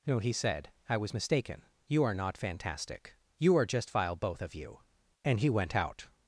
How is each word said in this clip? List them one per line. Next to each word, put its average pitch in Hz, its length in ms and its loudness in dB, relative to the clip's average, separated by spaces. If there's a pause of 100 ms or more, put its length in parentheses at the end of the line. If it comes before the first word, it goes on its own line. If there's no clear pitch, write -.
"No," 135 100 2
he 113 160 0
said, 82 380 -2 (180)
"I 117 80 2
was 104 160 -2
mistaken. - 500 -2 (240)
You 147 180 4
are 110 100 2
not 95 240 -2
fantastic. - 800 -8 (200)
You 175 200 6
are 131 100 4
just 120 240 -2
vile 87 260 0
both 87 260 -4
of 90 140 -8
you." 107 260 -12 (440)
And 120 160 4
he 143 100 4
went 98 240 0
out. - 340 -2 (180)